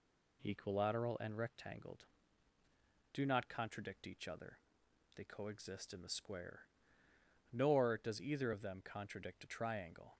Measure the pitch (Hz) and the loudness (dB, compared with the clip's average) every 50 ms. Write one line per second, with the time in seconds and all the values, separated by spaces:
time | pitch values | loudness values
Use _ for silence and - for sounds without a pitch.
0 | _ _ _ _ _ _ _ _ - 104 101 - - 104 98 101 104 107 110 117 | _ _ _ _ _ _ _ _ -2 -2 -2 0 0 2 4 4 4 4 4 4
1 | 117 120 113 - 113 110 107 107 117 117 _ - - 101 110 110 - 90 90 - | 2 2 0 0 -2 -2 0 0 -2 -2 _ -8 -10 -8 -8 -8 -10 -12 -12 -12
2 | - - _ _ _ _ _ _ _ _ _ _ _ _ _ _ _ _ _ _ | -14 -20 _ _ _ _ _ _ _ _ _ _ _ _ _ _ _ _ _ _
3 | _ _ - 139 139 135 131 123 - _ - - 113 110 - - 104 95 95 - | _ _ -2 0 2 6 4 4 4 _ -2 -2 -2 0 -2 -6 -6 -6 -8 -6
4 | - 95 95 - - 92 82 - - - - - _ _ _ _ _ _ _ _ | -10 -10 -8 -6 -6 -6 -6 -6 -8 -12 -12 -16 _ _ _ _ _ _ _ _
5 | _ _ - - 101 - - - 101 104 104 104 - - 95 95 - - 101 92 | _ _ -10 -10 -10 -8 -6 -6 -4 -4 -6 -6 -6 -8 -6 -6 -6 -8 -8 -10
6 | 85 92 - - - - 101 90 87 90 87 - - _ _ _ _ - - - | -4 -4 -4 -4 -4 -4 -6 -4 -4 -6 -8 -12 -18 _ _ _ _ -20 -20 -20
7 | - - - - _ - _ - _ - - 120 135 147 147 135 123 117 113 110 | -20 -20 -20 -20 _ -20 _ -20 _ -6 2 4 6 8 8 8 8 6 4 2
8 | - 117 107 - 85 143 151 135 131 120 110 101 104 98 92 95 - - - 104 | 2 -2 -2 0 0 -2 0 2 2 2 2 0 -2 -4 -4 -6 -8 -8 -6 -6
9 | 101 - - 101 90 92 - - - - - - 117 113 113 104 90 82 85 - | -6 -6 -6 -6 -6 -6 -8 -8 -12 -10 -4 -2 0 0 0 0 -2 -4 -8 -12
10 | - - - | -14 -14 -14